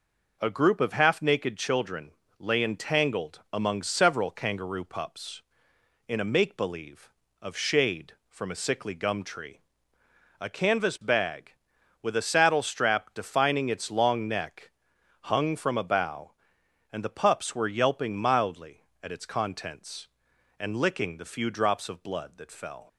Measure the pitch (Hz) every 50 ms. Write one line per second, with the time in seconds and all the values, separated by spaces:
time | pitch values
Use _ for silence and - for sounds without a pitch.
0 | _ _ _ _ _ _ _ _ 110 113 101 - 143 180 214 - 135 104 - 120
1 | 156 160 160 - 156 147 147 143 - 131 107 - - - 131 127 117 95 92 80
2 | 73 80 _ _ _ _ _ _ 101 101 113 117 117 110 107 - - - 156 151
3 | 151 143 117 95 80 78 - - _ _ - 107 104 104 104 101 98 - - -
4 | 190 175 147 123 101 82 - - - 107 104 95 92 92 95 92 90 _ - 92
5 | 78 - _ - - - - - _ _ _ _ _ _ _ _ _ _ _ _
6 | _ - 117 107 101 101 123 175 208 202 _ - 104 92 87 82 78 71 71 -
7 | - _ _ _ _ _ _ _ - 98 90 - - - - 147 139 117 90 78
8 | 73 - - _ _ _ _ - 107 95 90 - - - 131 - - 110 92 80
9 | - 104 104 101 92 - - 90 80 69 69 _ _ _ _ _ _ _ _ _
10 | _ _ _ _ _ _ _ _ - 104 - - 185 196 226 226 202 190 - -
11 | 107 107 120 110 95 85 76 69 _ - _ _ _ _ _ _ _ _ _ _
12 | - 113 107 113 - - - 160 165 165 160 151 139 - - - 127 113 107 104
13 | - - _ 107 101 - - 135 135 143 143 143 135 123 110 107 - - 107 110
14 | 117 120 120 117 110 110 110 101 82 82 _ - - _ _ _ _ _ _ _
15 | _ _ _ _ - - 110 127 147 156 160 - - 139 127 113 98 87 101 95
16 | 90 80 76 73 82 - _ _ _ _ _ _ _ _ _ _ _ _ - 110
17 | 104 107 _ - - 208 175 - - - - 123 113 104 101 113 123 135 139 -
18 | 143 113 104 101 110 123 131 123 110 98 87 82 82 76 71 _ _ _ _ _
19 | - 90 90 82 - - - 120 107 101 92 - - 85 76 - - - - -
20 | - _ _ _ _ _ _ _ _ _ _ _ 104 104 107 117 147 185 180 -
21 | 113 87 82 80 85 - - 120 117 117 104 104 110 104 101 - - - 90 -
22 | _ 98 95 85 73 71 73 - 78 - - - 92 78 71 60 - - _